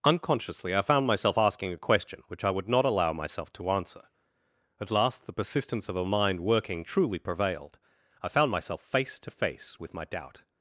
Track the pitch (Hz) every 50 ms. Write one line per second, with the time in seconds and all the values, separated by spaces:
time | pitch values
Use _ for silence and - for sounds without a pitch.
0 | - 147 165 170 - - 151 113 - - - - - 90 92 98 101 - 147 139
1 | 135 127 107 98 - 104 95 117 110 101 - - 98 92 90 80 - - 113 101
2 | - - - - - _ 90 - - 98 92 95 90 104 123 127 135 135 107 95
3 | 85 80 80 80 76 76 - - 78 - - - 90 92 95 98 87 - - -
4 | - _ _ _ _ _ _ _ _ _ _ _ _ _ _ _ 107 98 107 104
5 | 113 127 - - _ - - - 101 - - 143 - - - 110 - - 90 92
6 | 90 95 101 104 101 98 92 87 85 104 113 110 - - 92 85 85 - - 196
7 | 180 123 98 85 _ - 87 90 101 95 87 76 71 73 _ _ _ _ _ _
8 | _ _ _ _ - 87 - 147 151 135 98 87 - - 85 - _ _ - 131
9 | 135 - - - - - - _ - 87 65 - - - - - 85 - - 85
10 | 80 _ - 85 71 65 - - _ _ _ _